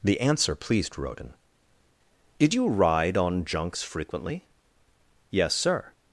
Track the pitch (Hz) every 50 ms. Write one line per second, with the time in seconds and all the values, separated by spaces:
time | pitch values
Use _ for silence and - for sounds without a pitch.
0 | - 98 101 - 120 139 151 151 - - 76 - - - 117 107 85 - - -
1 | 67 65 57 - - - - _ _ _ _ _ _ _ _ _ _ _ _ _
2 | _ _ _ _ _ _ _ _ 147 156 226 254 254 208 117 98 95 82 80 80
3 | 80 87 95 92 90 90 90 92 85 - - 82 82 87 - - - - - 80
4 | 78 - - 78 85 123 147 185 _ _ _ _ _ _ _ _ _ _ _ _
5 | _ _ _ _ _ _ - 95 87 78 - - - 170 185 139 - - _ _
6 | _ _